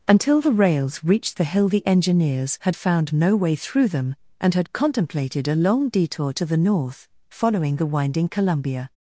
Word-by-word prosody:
Until 275 +10 +5
the 305 -1 +2
rails 160 - +1
reached 195 +7 0
the 180 - +1
hill 195 +5 +1
the 205 +1 0
engineers 170 -8 +1
had 185 -2 -1
found 165 -4 -1
no 175 +8 +3
way 170 -6 +1
through 260 - 0
them, 135 -4 -4 0.2
and 185 -1 +2
had 180 -1 -2
contemplated 155 - -2
a 150 - 0
long 220 - +2
detour 160 - -2
to 175 - -3
the 160 0 -1
north, 165 -8 -1 0.2
following 185 -11 -1
the 160 - -1
winding 150 +2 -1
Columbia. 140 -10 -2
170 Hz, 180 wpm, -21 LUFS, 145-200 Hz, 0.2 s, Until